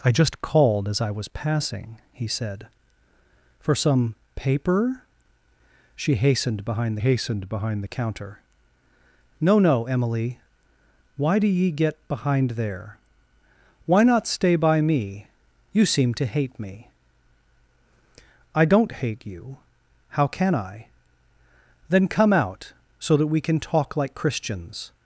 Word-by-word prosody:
'I 125 Hz, -, +5 dB
just 145 Hz, +5 st, +2 dB
called 110 Hz, -10 st, +3 dB
as 105 Hz, +2 st, -2 dB
I 115 Hz, -2 st, -2 dB
was 105 Hz, -1 st, -7 dB
passing,' 120 Hz, -8 st, -4 dB
he 120 Hz, -3 st, -8 dB
said. 110 Hz, -1 st, -5 dB, 0.9 s
'For -, -, +1 dB
some 125 Hz, -7 st, +1 dB, 0.2 s
paper?' 185 Hz, -, 0 dB, 0.9 s
She 150 Hz, -4 st, 0 dB
hastened 125 Hz, -7 st, +1 dB
behind 115 Hz, -1 st, -3 dB
hastened 110 Hz, -4 st, -1 dB
behind 110 Hz, -1 st, -4 dB
the 100 Hz, -, -9 dB
counter. 105 Hz, -4 st, -7 dB, 1.0 s
'No, 200 Hz, +6 st, +5 dB
no, 140 Hz, -, +4 dB
Emily; 120 Hz, -1 st, -2 dB, 0.8 s
why 155 Hz, +9 st, +2 dB
do 210 Hz, -, +2 dB
ye 185 Hz, -2 st, +2 dB
get 155 Hz, 0 st, -2 dB
behind 135 Hz, -1 st, -1 dB
there? 105 Hz, -2 st, -7 dB, 0.8 s
Why 185 Hz, +6 st, +5 dB
not 235 Hz, -2 st, +4 dB
stay 180 Hz, -2 st, +2 dB
by 160 Hz, -1 st, +3 dB
me? 105 Hz, -11 st, -2 dB, 0.4 s
You 215 Hz, +1 st, +5 dB
seem 130 Hz, -9 st, +2 dB
to 135 Hz, +5 st, -2 dB
hate 130 Hz, -1 st, -4 dB
me.' 110 Hz, +3 st, -13 dB, 1.6 s
'I 160 Hz, +1 st, +6 dB
don't 205 Hz, +5 st, +4 dB
hate 110 Hz, -4 st, -7 dB
you. 115 Hz, +8 st, -14 dB, 0.5 s
How 145 Hz, -1 st, +1 dB
can 185 Hz, +5 st, 0 dB
I?' 105 Hz, -1 st, -7 dB, 1.0 s
'Then 190 Hz, +2 st, +4 dB
come 215 Hz, +3 st, +4 dB
out, 120 Hz, -, -1 dB, 0.3 s
so 155 Hz, -, +3 dB
that 155 Hz, +1 st, +1 dB
we 155 Hz, +1 st, 0 dB
can 160 Hz, 0 st, 0 dB
talk 155 Hz, 0 st, -2 dB
like 135 Hz, -2 st, -2 dB
Christians. 110 Hz, -, -5 dB
130 Hz, 130 wpm, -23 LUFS, 110-160 Hz, 1.6 s, I